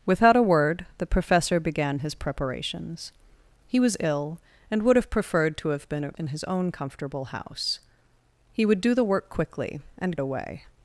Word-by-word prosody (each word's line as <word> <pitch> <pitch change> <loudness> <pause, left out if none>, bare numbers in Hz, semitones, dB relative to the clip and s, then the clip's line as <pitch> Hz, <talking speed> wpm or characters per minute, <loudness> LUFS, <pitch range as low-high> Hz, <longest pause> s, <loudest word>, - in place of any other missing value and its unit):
Without 230 +5 +7
a 245 - +8
word 170 -4 +4
the 180 - -3
professor 175 -1 +3
began 150 -4 -1
his 150 0 -5
preparations. 145 +3 -6 0.6
He 255 - +2
was 250 -2 +4
ill, 150 +1 -2 0.3
and 215 0 0
would 250 +1 +7
have 245 -4 +3
preferred 165 -7 +1
to 160 - -3
have 145 0 -3
been 150 -1 -3
at 140 - -9
in 160 - -5
his 150 +3 -7
own 185 -1 -1
comfortable 140 -2 -8
house. - - -4 0.7
He 225 - +2
would 215 -2 +4
do 240 +5 +3
the 250 0 +4
work 195 -3 0
quickly 155 -2 -5 0.2
and 180 -2 -3
away. 135 -1 -6
165 Hz, 175 wpm, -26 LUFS, 145-195 Hz, 0.7 s, a